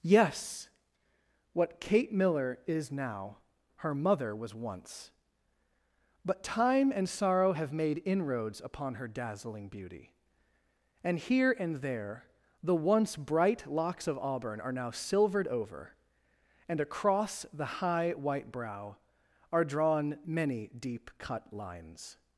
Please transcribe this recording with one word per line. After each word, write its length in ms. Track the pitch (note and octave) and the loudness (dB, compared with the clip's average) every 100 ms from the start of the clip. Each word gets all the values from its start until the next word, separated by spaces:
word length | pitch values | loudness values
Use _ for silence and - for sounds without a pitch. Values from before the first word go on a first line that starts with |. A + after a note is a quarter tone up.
Yes, 680 | E3 G#3 F3+ - - - - _ _ _ _ _ _ _ _ | 8 8 8 0 -10 -12 -14 _ _ _ _ _ _ _ _
what 260 | F3 E3+ - | 0 0 0
Kate 320 | - G#3+ - | 2 4 4
Miller 460 | G3 F#3+ D3+ B2+ B2 | 4 4 4 0 -2
is 260 | - D#3+ C3 | -2 -2 -2
now, 460 | C#3 C3 G2+ G2 G#2 _ _ _ - | -4 -4 -6 -8 -12 _ _ _ -6
her 160 | D#3+ | -2
mother 420 | C#3+ F3 F#3 A#2 | 2 4 4 2
was 200 | G#2+ A2+ | -4 -8
once; 560 | A2 A#2 F#2 - - - _ _ _ _ _ _ _ _ _ _ _ | -8 -8 -8 -12 -16 -16 _ _ _ _ _ _ _ _ _ _ _
but 160 | F3+ - | -4 -2
time 500 | - A3 B3 C4+ C4+ | -2 2 6 6 6
and 160 | G3+ F#3 | 4 -2
sorrow 460 | - G3 F#3 F#3+ | 0 4 6 6
have 220 | D#3+ D3 | 4 -2
made 280 | D#3 D#3 D3+ F#3+ | 0 0 0 0
inroads 560 | G3 D#3 B2 A2 G2+ | 0 2 0 -2 -6
upon 320 | C#3 - C#3 | -12 -6 -6
her 140 | A2+ A#2+ | -6 -8
dazzling 600 | A2 A#2+ G2+ A#2 G#2+ G2 | -6 -6 -6 -8 -10 -10
beauty, 460 | G#2 F#2 D#2 - _ _ _ _ _ _ _ _ _ | -10 -12 -14 -18 _ _ _ _ _ _ _ _ _
and 160 | F3 F3 | -4 -4
here 340 | - B3+ C4 A#3+ | 2 4 4 2
and 220 | E3+ D3 | -2 -4
there 460 | C#3 A#2+ G2+ A#2 - _ _ _ | -4 -4 -6 -10 -16 _ _ _
the 120 | D#3+ E3+ | 0 2
once 420 | D#3 A3 A3 - | 4 4 2 -4
bright 520 | C3+ D#3+ F#3 A3+ C#3 | -2 2 4 2 -4
locks 380 | D3 E3 F3+ - | -2 -2 -4 -6
of 100 | C#3 | -4
auburn 420 | C#3 C3 A#2+ G#2+ | -4 -4 -4 -6
are 100 | C3 | -6
now 180 | C3 B2 | -4 -6
silvered 580 | - - G3 G#3 G3+ F#3 | -8 0 4 4 2 -2
over, 500 | B2 G#2+ C#2+ C#2+ _ _ _ _ _ _ _ - | -2 -4 -10 -16 _ _ _ _ _ _ _ -6
and 140 | D#3+ | -4
across 640 | D3 - G#3 G3 G#3+ - - | -4 0 2 2 0 -6 -12
the 300 | D3 C3+ - | -8 -6 -2
high 300 | F#3 E3+ E3+ | -2 0 0
white 420 | E3+ C#3 C#3 A2+ | -2 -2 -4 -6
brow 460 | B2 A2+ G2+ G#2 G2 _ _ _ _ _ | -10 -8 -10 -12 -14 _ _ _ _ _
are 140 | E3 | 0
drawn 560 | D#3+ C#3+ D#3 D#3 D3 D3 | 2 2 2 4 0 -4
many 460 | E3 E3 D3+ A#2+ G#2+ A#2+ | -4 0 0 -2 -6 -8
deep 320 | B2+ A#2 - - | -8 -8 -10 -14
cut 340 | - A2+ - | -6 -6 -6
lines. 680 | G#2 G2 F2 E2 D#2 - - _ | -12 -10 -12 -14 -16 -18 -18 _